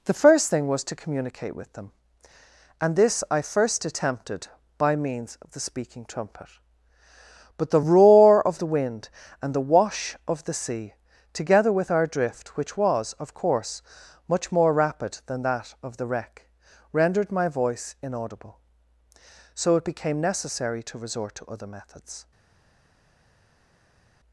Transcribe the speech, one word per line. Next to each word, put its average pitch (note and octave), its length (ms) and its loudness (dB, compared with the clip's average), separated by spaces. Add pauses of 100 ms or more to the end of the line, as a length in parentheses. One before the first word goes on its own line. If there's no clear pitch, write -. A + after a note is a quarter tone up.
The F#3+ 100 -2
first D4+ 360 6
thing D3 200 0
was C#3 160 -2
to D#3 100 -8
communicate C3 640 -8
with G2 160 -16
them; G2 180 -16 (880)
and D#3+ 160 -2
this G#3+ 340 4
I D3+ 120 0
first G#3+ 420 -2
attempted B2+ 640 -6 (300)
by D3 180 2
means B2+ 460 -6
of - 100 -20
the - 80 -14
speaking B2 460 -12
trumpet. - 420 -12 (1080)
But D#3 140 -4
the D#3 100 4
roar G#3 680 8
of F3 120 -2
the E3 120 -4
wind B2+ 380 -2 (320)
and C#3 140 -6
the C3+ 120 -2
wash F3+ 480 2 (120)
of E3 160 -6
the E3 100 -8
sea, A2 400 -8 (400)
together G3 400 4
with F#3+ 180 -2
our E3 180 2
drift - 500 -4
which - 180 -6
was, D#3 440 0
of - 140 -12
course, - 480 -4 (460)
much F3 240 -2
more E3 220 4
rapid D3+ 540 -2
than B2+ 160 -6
that B2+ 380 -4
of A#2+ 140 -12
the B2 120 -6
wreck - 420 -8 (420)
rendered F#3 400 0
my F3+ 160 -2
voice B2 540 -4
inaudible; A2+ 580 -12 (920)
so E3+ 240 2
it E3 100 -2
became D3+ 320 -4
necessary C3+ 640 -4
to - 140 -16
resort A2 380 -8
to - 100 -18
other G#2+ 220 -14
methods. - 580 -20 (2000)